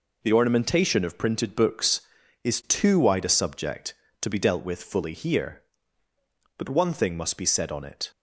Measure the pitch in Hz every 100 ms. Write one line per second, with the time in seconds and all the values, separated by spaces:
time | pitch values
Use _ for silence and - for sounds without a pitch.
0 | _ _ 113 113 120 120 117 170 190 110
1 | 87 - 113 113 110 98 113 - - -
2 | _ _ _ _ 123 - _ - 202 190
3 | 113 95 - - 87 - 78 58 - -
4 | _ _ - 101 107 87 90 90 - 98
5 | 80 80 160 131 65 - _ _ _ _
6 | _ _ _ _ _ - - 139 180 -
7 | 98 85 82 - 90 - 78 76 69 -
8 | - _